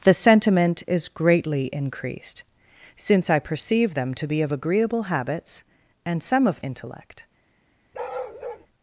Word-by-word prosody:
The 190 -1 +8
sentiment 200 -7 +5
is 175 -3 0
greatly 155 -5 0
increased, 140 - -6 0.5
since 195 -5 +4
I 160 - +4
perceive 205 - 0
them 130 -2 -5
to 155 - -5
be 150 +1 -2
of 150 -2 -3
agreeable 210 - -1
habits 170 - -4 0.4
and 170 -2 -3
some 260 -1 +3
of 185 - -4
intellect." 130 -2 -13
170 Hz, 120 wpm, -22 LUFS, 150-210 Hz, 0.5 s, The